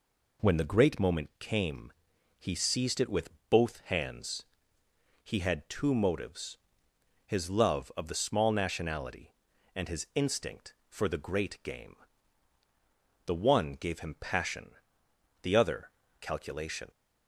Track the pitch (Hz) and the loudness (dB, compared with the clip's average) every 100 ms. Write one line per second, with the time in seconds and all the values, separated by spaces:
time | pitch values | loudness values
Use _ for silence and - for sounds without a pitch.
0 | _ _ _ _ 101 82 78 98 147 - | _ _ _ _ 4 4 2 6 6 6
1 | 95 82 73 _ - 107 87 67 57 _ | 2 2 -4 _ -4 -2 -2 -4 -14 _
2 | _ _ _ _ - 87 - 123 127 - | _ _ _ _ -6 -2 -2 -2 -2 0
3 | 127 95 - - _ 113 120 - - 90 | 0 0 -4 -20 _ 6 6 -2 -2 -2
4 | 67 60 - - - _ _ _ _ _ | -2 -8 -10 -10 -12 _ _ _ _ _
5 | _ _ - 104 90 80 - - 143 127 | _ _ -4 -2 0 -2 -4 -2 0 4
6 | 101 80 60 - - - _ _ _ _ | 2 0 -8 -12 -14 -14 _ _ _ _
7 | _ _ _ 104 85 101 107 73 69 - | _ _ _ -4 0 4 4 2 -4 -10
8 | 78 80 - 104 110 107 92 - 82 78 | -8 -6 -2 2 4 2 -2 -2 -4 -4
9 | 64 - - _ _ _ _ 95 87 82 | -6 -12 -20 _ _ _ _ -8 -4 -6
10 | - - 139 - 67 - - _ _ - | -4 -2 -2 -2 -8 -12 -20 _ _ -4
11 | 101 82 71 98 95 - - 62 53 50 | -2 -2 -2 -2 -2 -8 -12 -12 -14 -20
12 | - _ _ _ _ _ _ _ _ _ | -20 _ _ _ _ _ _ _ _ _
13 | _ _ - 85 110 135 76 71 87 80 | _ _ -4 2 4 4 2 -4 -6 -6
14 | 82 73 - 92 87 - - - _ _ | -8 -10 -4 -2 -2 -8 -12 -20 _ _
15 | _ _ _ _ 92 104 98 58 - _ | _ _ _ _ 2 4 4 -2 -10 _
16 | _ _ - 78 - 71 78 - - _ | _ _ -6 -6 -6 -8 -8 -8 -12 _
17 | _ _ | _ _